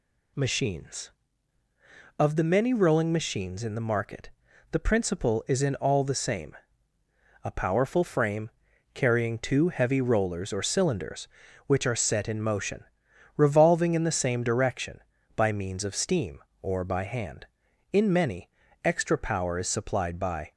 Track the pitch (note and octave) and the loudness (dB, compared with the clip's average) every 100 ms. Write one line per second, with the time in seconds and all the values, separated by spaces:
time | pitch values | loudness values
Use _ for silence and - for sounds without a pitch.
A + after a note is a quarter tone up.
0 | _ _ _ - C3 - A#2+ D#2+ - - | _ _ _ -4 -2 0 -2 -4 -12 -16
1 | - _ _ _ _ _ _ _ _ - | -16 _ _ _ _ _ _ _ _ -20
2 | - - D3+ D#3 D#3+ F#3+ A#3+ B3 F3 D#3 | -20 0 2 2 2 4 2 4 4 4
3 | E3 E3 - A2+ F#2 F#2 A2+ A2 A2+ G#2 | 2 0 -2 -6 -6 -6 -6 -4 -2 -2
4 | G2 - - - _ _ _ D#3+ - A3 | -2 -12 -16 -20 _ _ _ -2 2 2
5 | - F#3+ B2+ A2 - C3 C#3 C3+ C3+ C#3 | 0 0 0 0 0 0 0 0 2 2
6 | C#3 C3 - G2 D2+ - _ _ _ _ | 0 -2 -4 -6 -8 -18 _ _ _ _
7 | _ _ _ _ - - G2 G2+ C3+ F3+ | _ _ _ _ -8 -4 0 0 2 0
8 | F3 - A2 G#2+ A2 _ _ _ _ - | 0 -2 -2 -4 -8 _ _ _ _ 0
9 | C3 A#2 A#2 A2+ - C3+ F3 - B2 C3+ | 2 2 0 -4 0 2 2 0 0 2
10 | B2 A2 F#2+ E2+ G2 G2 - - F3 G#2 | 2 2 0 -4 -6 -4 -2 0 0 0
11 | D#2 - - - - - - C#3 C3+ A#2 | -6 -12 -16 -20 -20 -20 0 2 2 0
12 | - A2 G2+ G#2+ A2 G2+ - - - _ | 0 0 -2 -4 -2 -2 -4 -10 -16 _
13 | _ _ - - D3 D3+ D#3+ E3+ E3+ E3 | _ _ -10 2 6 8 8 6 2 2
14 | E3 - C3 A#2+ A#2+ A#2 C3 - - - | 0 0 0 0 0 2 0 -2 -12 -12
15 | _ _ _ - A2 G#2 F#2+ F#2 G2+ - | _ _ _ 0 0 0 -4 -6 -6 -4
16 | - F3+ G2 C#2 _ _ F#2+ F#2 F2+ F#2 | -2 -2 -2 -10 _ _ -4 -2 -2 -4
17 | F#2+ B2 F#2 B1+ - _ _ _ _ G3 | -4 -6 -8 -12 -20 _ _ _ _ 2
18 | G#3+ F3 D#3 F2 - _ _ _ E3 - | 4 2 0 -4 -12 _ _ _ -2 -2
19 | - A#2+ - G2+ F2+ F2 - - - G#2 | -2 -2 0 -2 0 -2 -2 -6 -2 -2
20 | F2 E2+ F#2 E2 D2+ | -2 -4 -4 -4 -8